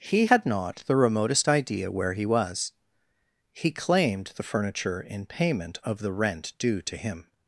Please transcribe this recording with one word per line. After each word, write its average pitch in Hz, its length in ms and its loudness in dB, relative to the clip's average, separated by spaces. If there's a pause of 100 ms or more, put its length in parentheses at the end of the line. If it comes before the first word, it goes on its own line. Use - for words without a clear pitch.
He 220 220 4
had 226 240 4
not 98 400 -2
the 135 80 2
remotest 117 540 4
idea 113 420 0
where 92 220 0
he 104 120 -2
was. 104 480 0 (800)
He - 200 -2
claimed 120 640 0
the - 80 -8
furniture 101 560 -2
in 101 260 -10
payment 104 560 -2
of 110 160 -4
the 101 140 -4
rent 95 440 -2
due 113 260 0
to - 140 -10
him." 85 320 -8 (180)